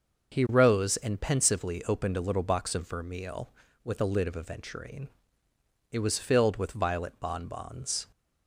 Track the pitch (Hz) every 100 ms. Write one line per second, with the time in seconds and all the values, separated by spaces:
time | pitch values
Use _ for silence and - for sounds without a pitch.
0 | _ _ _ - 123 123 127 101 98 -
1 | 113 101 - 139 - 101 92 85 - 104
2 | 101 92 87 98 90 90 - 90 85 85
3 | 85 90 92 - 127 _ _ _ 120 101
4 | 101 101 87 82 85 85 - - - 139
5 | 135 _ _ _ _ _ _ _ _ 117
6 | 104 - - 127 110 101 92 107 87 87
7 | 78 _ 82 85 87 82 - - 131 -
8 | - _ _ _